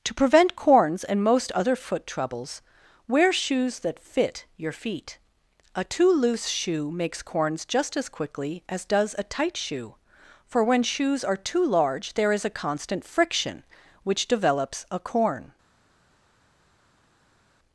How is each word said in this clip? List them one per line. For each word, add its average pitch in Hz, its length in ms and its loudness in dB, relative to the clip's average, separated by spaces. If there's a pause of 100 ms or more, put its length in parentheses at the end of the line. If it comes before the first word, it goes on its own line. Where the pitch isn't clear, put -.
To 226 100 -8
prevent 311 400 4
corns 185 480 4
and 202 200 0
most 240 280 2
other 233 240 0
foot - 320 -8
troubles, 127 560 -8 (440)
wear 311 240 4
shoes 254 500 -2
that - 180 -4
fit - 480 -2 (100)
your 160 140 -6
feet. - 480 -10 (560)
A 185 80 -4
too 349 280 4
loose 240 380 2
shoe 151 420 -4
makes 170 320 -4
corns 156 440 -2
just 277 320 -2
as 262 100 -4
quickly 147 600 -8
as 185 160 -6
does 208 320 0
a 202 60 -6
tight - 340 -4
shoe, 123 380 -10 (500)
for 233 180 0
when 247 200 4
shoes 277 380 0
are 190 140 -2
too 339 300 0
large 156 480 0
there 208 180 2
is 208 140 -2
a 208 100 -4
constant 151 480 -6
friction, - 580 -2 (420)
which 196 240 -2
develops 147 640 0
a 180 100 -4
corn. 202 520 -2 (2250)